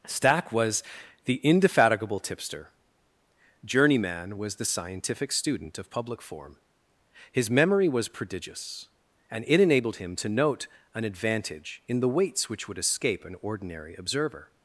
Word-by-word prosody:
Stack -, -, +3 dB
was 115 Hz, -1 st, +2 dB, 0.4 s
the 125 Hz, -, +1 dB
indefatigable 115 Hz, -, +5 dB
tipster, -, -, -8 dB, 0.9 s
Journeyman 105 Hz, -9 st, +2 dB
was 105 Hz, -1 st, -6 dB
the 115 Hz, -, -7 dB
scientific 95 Hz, -3 st, -3 dB
student 80 Hz, 0 st, -2 dB
of 95 Hz, 0 st, -12 dB
public 120 Hz, -1 st, -7 dB
form. -, -, -15 dB, 0.7 s
His 125 Hz, -3 st, +1 dB
memory 175 Hz, +9 st, +5 dB
was 120 Hz, -7 st, -1 dB
prodigious, -, -, -9 dB, 0.4 s
and 110 Hz, 0 st, -7 dB
it 160 Hz, +4 st, +7 dB
enabled 130 Hz, -, +5 dB
him 90 Hz, -2 st, -10 dB
to 110 Hz, -, -3 dB
note 135 Hz, +4 st, +1 dB, 0.3 s
an 115 Hz, 0 st, -4 dB
advantage 105 Hz, -6 st, -4 dB
in 125 Hz, +1 st, -1 dB
the 125 Hz, 0 st, +2 dB
weights 180 Hz, +8 st, +1 dB
which -, -, -8 dB
would -, -, -11 dB
escape -, -, +1 dB
an 90 Hz, +1 st, -14 dB
ordinary 90 Hz, -6 st, -9 dB
observer. 135 Hz, +12 st, -4 dB
115 Hz, 140 wpm, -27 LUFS, 95-130 Hz, 0.9 s, it